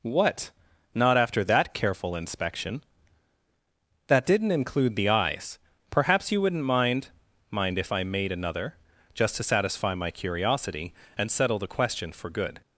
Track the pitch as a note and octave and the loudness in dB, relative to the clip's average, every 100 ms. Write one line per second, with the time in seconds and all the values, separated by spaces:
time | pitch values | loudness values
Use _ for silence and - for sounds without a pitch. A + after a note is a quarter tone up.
0 | A#2 C#3+ G3 - - _ _ _ _ A#2 | 0 0 0 -2 -14 _ _ _ _ 2
1 | B2 B2 A#2 A2+ F#2+ A#2 E3+ - G#2 F#2 | 4 6 4 0 4 4 4 0 -2 0
2 | F2+ E2+ E2 - E2+ - - B2+ _ _ | -4 -4 -6 -6 -6 -4 -8 -8 _ _
3 | _ _ _ _ _ _ _ _ _ _ | _ _ _ _ _ _ _ _ _ _
4 | - C3+ B2+ G#3 A3 E3 B2+ C#3+ B2+ G#2 | 4 4 6 2 4 0 0 0 0 2
5 | G2+ G#2+ E2+ - - - _ _ _ D3 | 4 4 2 -4 -10 -16 _ _ _ 0
6 | C#3 F#3+ - G3+ G3 E3+ C3 B2+ B2 B2+ | 2 2 2 0 0 0 0 2 2 0
7 | - - _ _ _ G#2 F#2+ F#2 F#2 G2+ | -6 -20 _ _ _ -2 0 -2 -2 -4
8 | F#2+ G2 G2 F2 F2 E2+ G#2+ - _ _ | -2 -2 -2 -4 -4 -4 -8 -10 _ _
9 | _ - A2 - - A2 G2 - G2+ F#2 | _ -2 -2 0 0 0 0 -2 -2 -2
10 | F2 - F#2 F2 G2+ C#3 - D2+ E2+ - | -4 -4 -6 -2 0 -2 -4 -8 -10 -14
11 | - - G#2 - C3 G#2+ G2 - B2 - | -14 -6 -4 0 0 0 -4 -2 -2 -2
12 | E2 - F2 F#2 E2+ - _ | -8 -10 -8 -6 -6 -8 _